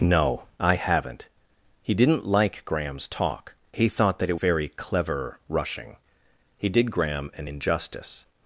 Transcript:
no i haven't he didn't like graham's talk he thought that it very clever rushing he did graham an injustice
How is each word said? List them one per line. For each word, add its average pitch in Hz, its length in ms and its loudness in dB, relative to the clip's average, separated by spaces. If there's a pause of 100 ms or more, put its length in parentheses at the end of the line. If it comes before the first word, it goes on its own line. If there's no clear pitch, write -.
no 87 440 2 (120)
i 90 140 4
haven't 82 560 -2 (540)
he 107 100 0
didn't 127 320 4
like 101 400 2
graham's 73 420 -4
talk - 460 -4 (180)
he 117 160 2
thought 101 300 2
that 87 120 0
it 87 80 0
very 82 340 0
clever 80 720 -4 (100)
rushing 82 480 -4 (640)
he 101 100 -2
did 117 220 2
graham 73 480 -2
an 73 100 -8
injustice - 800 -4 (200)